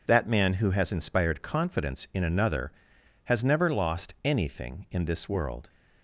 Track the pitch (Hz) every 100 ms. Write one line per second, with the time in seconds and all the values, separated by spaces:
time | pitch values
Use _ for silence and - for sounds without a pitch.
0 | - 117 92 110 95 95 107 98 95 90
1 | - 95 82 78 - 151 175 - 76 67
2 | - 98 85 90 107 71 64 _ _ _
3 | _ _ - 120 127 151 175 120 85 82
4 | - - 139 139 76 - 62 73 87 90
5 | 82 82 - 98 71 60 - _ _ _